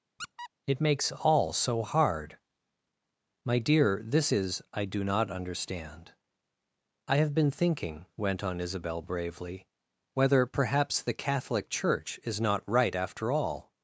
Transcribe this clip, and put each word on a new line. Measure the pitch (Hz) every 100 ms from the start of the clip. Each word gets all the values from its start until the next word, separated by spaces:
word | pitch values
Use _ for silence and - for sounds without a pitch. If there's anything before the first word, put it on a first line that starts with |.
| _ _ - - 960 _ -
It | 135
makes | 151 143 -
all | - 156 156 82
so | - - 117
hard." | 110 160 131 80 78 - _ _ _ _ _ _ _ _ _ _
"My | 123 123
dear, | 113 156 117 98
this | 113 151 147
is | 113 95 - -
I | 104
do | 101 101
not | 98 101 107
understand." | 92 90 87 - 92 78 80 82 _ _ _ _ _ _ _ _ _ -
"I | 139
have | 151
been | 147 151
thinking," | - 175 156 82 78 87 -
went | 101 95
on | 95 87
Isabel | 87 92 85 82
bravely, | 85 87 85 - 87 95 _ _ _ _ _
"whether | - 135 135 127
perhaps | - 113 139 143 -
the | -
Catholic | - - 139 - 113 -
Church | - 185 95 - -
is | - 104
not | 110 101 -
right | 120 110
after | 90 92 - 110
all." | 147 101 71 - _